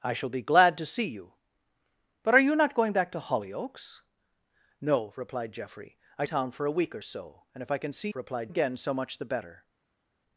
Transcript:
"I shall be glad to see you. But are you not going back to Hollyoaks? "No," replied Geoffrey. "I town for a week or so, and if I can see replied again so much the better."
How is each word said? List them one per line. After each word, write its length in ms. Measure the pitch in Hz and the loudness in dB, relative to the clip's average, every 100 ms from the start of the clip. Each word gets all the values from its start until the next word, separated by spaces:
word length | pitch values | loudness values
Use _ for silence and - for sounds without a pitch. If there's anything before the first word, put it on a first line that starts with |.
"I 100 | 123 | -2
shall 160 | 123 131 | -4 -4
be 120 | 127 | -6
glad 360 | 117 160 180 160 | 6 8 8 6
to 80 | |
see 220 | 156 - 202 | -2 -2 -2
you. 260 | 107 90 _ _ _ _ _ _ _ _ _ | -6 -14 _ _ _ _ _ _ _ _ _
But 100 | - | 4
are 60 | 254 | 6
you 160 | 269 | 6
not 180 | 311 294 | 4 4
going 180 | - 226 | 4 2
back 180 | 196 175 | 2 0
to 80 | 165 | -4
Hollyoaks? 800 | - 120 98 107 254 - - - _ _ _ _ _ _ _ _ | 0 -2 0 -6 -8 -6 -8 -8 _ _ _ _ _ _ _ _
"No," 340 | 143 135 107 | 2 2 2
replied 360 | - 123 123 117 | -10 -8 -6 -6
Geoffrey. 460 | 101 - - 104 _ _ - | -8 -10 -12 -18 _ _ -4
"I 80 | |
town 260 | 143 151 131 | -2 0 -4
for 140 | - | -2
a 60 | 147 | -2
week 240 | 156 160 | 0 -2
or 80 | 110 | -4
so, 420 | - 104 85 71 _ | -6 -6 -10 -20 _
and 80 | 127 | -14
if 80 | 123 | -6
I 80 | 143 | -4
can 140 | 147 | -2
see 180 | 139 208 | -4 -4
replied 360 | 135 120 123 117 | -6 -6 -8 -4
again 300 | 170 139 127 | -2 -2 0
so 160 | 151 | -2
much 260 | 135 131 - | -2 -4 -8
the 60 | |
better." 400 | 127 123 90 85 _ _ _ _ _ _ _ | -4 -6 -6 -20 _ _ _ _ _ _ _